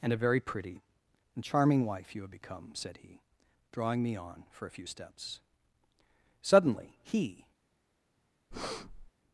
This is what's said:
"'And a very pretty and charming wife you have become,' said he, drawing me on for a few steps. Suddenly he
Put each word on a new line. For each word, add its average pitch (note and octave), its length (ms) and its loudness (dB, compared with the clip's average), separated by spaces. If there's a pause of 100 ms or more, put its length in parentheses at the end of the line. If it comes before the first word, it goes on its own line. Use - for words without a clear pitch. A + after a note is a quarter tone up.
"'And A#2+ 120 2
a A2+ 40 2
very A#2+ 220 4
pretty F#2+ 420 -6 (540)
and A#2+ 80 -6
charming C#3+ 420 6
wife F#2+ 300 -6
you G2+ 80 -8
have F#2+ 80 -14
become,' F#2 440 -14
said - 260 -10
he, F#2 220 -20 (480)
drawing A#2+ 320 0
me A#2 140 0
on E2+ 340 -14
for - 160 -12
a F2 60 -12
few F2+ 160 -14
steps. - 540 -14 (1000)
Suddenly - 640 4
he B2 460 -4 (1900)